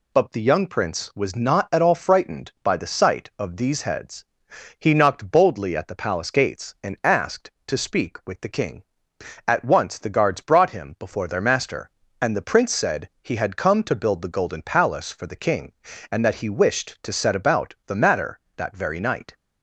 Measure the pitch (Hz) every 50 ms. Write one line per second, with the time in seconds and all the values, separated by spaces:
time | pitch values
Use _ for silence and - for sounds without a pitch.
0 | _ _ _ - 104 - - 117 107 123 147 190 196 180 - 120 95 82 78 -
1 | - - _ 101 101 95 90 120 117 127 151 185 - _ - 160 165 175 170 -
2 | - - 190 190 - - 80 - - - _ _ _ 101 92 82 85 - - -
3 | 202 160 73 - _ - _ - 104 90 85 95 123 131 147 - - 107 78 -
4 | - - - - _ _ _ _ _ _ - - - - _ _ - 160 151 151
5 | 147 143 - - 107 92 - 156 190 185 120 104 98 95 82 76 78 - 95 -
6 | - 110 95 85 85 - - 139 135 92 - - - - - _ - - 95 _
7 | - 165 190 127 73 69 - - _ - _ _ _ - 139 123 - - - 185
8 | 104 85 _ - _ - 95 _ - 110 - - 117 78 60 - _ _ _ _
9 | _ _ _ _ - - - - _ - 120 - - 120 170 180 107 92 - -
10 | - 110 98 117 104 101 90 - _ - 156 175 185 - - 95 73 69 73 _
11 | - 92 - 104 92 82 87 90 101 120 131 131 - - - 65 - _ _ _
12 | _ _ _ _ 127 113 107 101 - - - 226 254 233 - - - 90 76 76
13 | 78 - _ _ _ - 123 107 110 101 92 - - 185 202 220 208 - 147 98
14 | - 110 98 85 90 90 - 98 90 85 82 78 - - - 165 180 120 78 71
15 | - - - _ - 80 - _ - 170 151 92 67 64 _ _ _ - - -
16 | - - 107 110 113 110 104 - 117 107 98 135 196 151 - - - - - _
17 | - - 101 - - 117 95 95 92 143 165 107 67 - - _ _ - 104 101
18 | 143 196 165 101 85 - - _ _ _ _ - 90 - - 92 95 78 78 85
19 | 98 127 117 - - - _ _ _ _ _ _